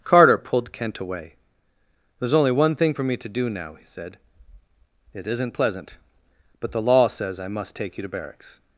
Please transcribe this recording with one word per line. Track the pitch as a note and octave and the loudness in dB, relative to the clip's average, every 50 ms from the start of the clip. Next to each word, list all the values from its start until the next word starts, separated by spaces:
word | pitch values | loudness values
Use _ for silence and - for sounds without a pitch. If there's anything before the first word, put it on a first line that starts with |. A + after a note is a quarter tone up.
| _ | _
Carter | - F3+ F3 E3 C#3 A2+ | 6 8 8 8 8 6
pulled | - - - - B2 A#2 - - | 2 0 -2 -2 -2 -2 -4 -10
Kent | - A#2+ A2 - - | -6 -6 -6 -6 -8
away. | F#2+ F2+ F#2 E2+ D#2+ D#2+ _ _ _ _ _ _ _ _ _ _ _ _ _ _ _ _ _ _ | -8 -8 -8 -10 -10 -16 _ _ _ _ _ _ _ _ _ _ _ _ _ _ _ _ _ _
"There's | B2+ A#2+ C3+ | -2 2 2
only | D#3+ D3 C3 | 2 4 2
one | B2 C3+ D3+ D#3 D#3 | 4 4 2 2 2
thing | - E3 D#3 | 0 0 0
for | D3 - C3 | 0 -2 -2
me | C3 B2+ | -2 -4
to | A2 - G#2+ | -4 -6 -8
do | G2 B2 B2 A#2+ | -4 -4 -4 -4
now," | G#2+ F#2 E2 D#2 D#2 | -4 -6 -8 -10 -14
he | - _ | -18 _
said. | - - F#2 E2+ F2+ - _ _ _ _ _ - - - - _ _ _ _ _ _ _ _ _ _ _ | -18 -16 -14 -14 -14 -16 _ _ _ _ _ -20 -20 -20 -20 _ _ _ _ _ _ _ _ _ _ _
"It | G2+ F2 | -10 -6
isn't | G#2 A#2+ A#2 B2+ A#2+ | -6 -4 -4 -4 -6
pleasant. | - - C3+ A2+ F#2 F#2 D#2 - - _ _ _ _ _ _ _ _ _ _ _ _ _ | -2 -2 -2 -2 -2 -6 -14 -16 -20 _ _ _ _ _ _ _ _ _ _ _ _ _
But | - A2+ | -10 -6
the | - A2+ | -4 -2
law | G#2+ B2 B2+ C3 B2 A2+ | 2 4 6 6 4 4
says | - - G#2+ F#2+ F#2 F2+ | 0 -6 -8 -6 -6 -8
I | F#2 | -10
must | F#2+ G#2 G#2+ G2 - - | -8 -8 -8 -8 -10 -8
take | - G#2+ F#2 _ | -10 -10 -8 _
you | - G2 | -10 -10
to | F#2+ | -8
barracks." | G2 F#2 D#2 C#2+ - _ - - - _ _ _ _ | -8 -10 -10 -10 -14 _ -20 -20 -20 _ _ _ _